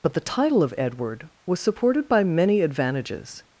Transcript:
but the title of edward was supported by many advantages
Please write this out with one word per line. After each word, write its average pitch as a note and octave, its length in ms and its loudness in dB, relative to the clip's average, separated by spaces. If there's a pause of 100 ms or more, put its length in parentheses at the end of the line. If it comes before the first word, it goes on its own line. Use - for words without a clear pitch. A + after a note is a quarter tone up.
but D#3+ 100 0
the F3 60 -2
title C4+ 440 2
of B2 140 -2
edward B2 520 -6 (160)
was F3+ 140 -2
supported B3+ 500 0
by G#3+ 140 4
many F#3 380 2
advantages C3+ 840 -4 (160)